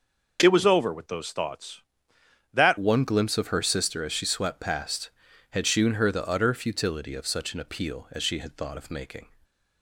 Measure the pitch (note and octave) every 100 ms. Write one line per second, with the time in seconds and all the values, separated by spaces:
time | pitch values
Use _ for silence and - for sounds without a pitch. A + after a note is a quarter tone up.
0 | _ _ _ - F3+ F3+ G3+ F#3 A2+ D#2+
1 | - F2 D2+ - D#2 C2+ - - _ _
2 | _ _ _ _ _ - E3 G#2 G2+ A2+
3 | C3+ G#2+ G#2 - G2+ F2+ - F#2+ F2 E2
4 | D#2 - - - F#2 - - D2+ - -
5 | - _ _ - _ G2 - A2 A2+ G#2+
6 | G#2+ F#2 - F#2 A#2 B2 A#2 G#2 G2 D#2
7 | C#2 C2+ - F2 - F2+ - - E2 B1+
8 | - - - D#2+ D2+ - C#2+ C#2 - D2+
9 | C2+ - - _ _ _ _ _